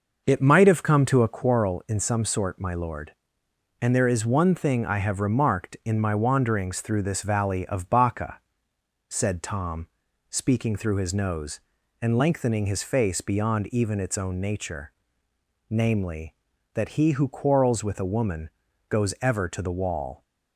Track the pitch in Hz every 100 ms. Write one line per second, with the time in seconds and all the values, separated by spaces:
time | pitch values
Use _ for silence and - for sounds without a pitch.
0 | _ _ - 135 135 156 196 175 - 147
1 | 135 131 113 - 127 120 101 87 - 107
2 | - 113 107 - 95 - 95 87 85 76
3 | 76 _ _ _ _ _ _ _ 123 127
4 | 127 120 113 135 185 175 156 123 110 101
5 | 104 95 104 117 143 92 - - - 110
6 | 107 104 117 135 117 107 92 - - 107
7 | 98 95 98 104 101 92 90 98 87 120
8 | 123 - 78 - _ _ _ _ _ _
9 | _ - 107 87 - 104 87 82 82 _
10 | _ _ _ - - 123 117 104 110 98
11 | 90 101 98 82 73 - _ _ _ _
12 | 117 117 151 - 123 110 101 98 - 135
13 | 104 87 - 101 110 107 98 120 110 104
14 | 92 - 95 92 101 104 - 78 69 _
15 | _ _ _ _ _ _ _ 110 113 107
16 | 90 78 80 _ _ _ _ - 104 -
17 | 156 135 135 - 139 139 127 117 104 -
18 | 95 107 110 80 80 _ _ _ _ 113
19 | 104 - 127 107 90 - 92 90 92 80
20 | 67 65 _ _ _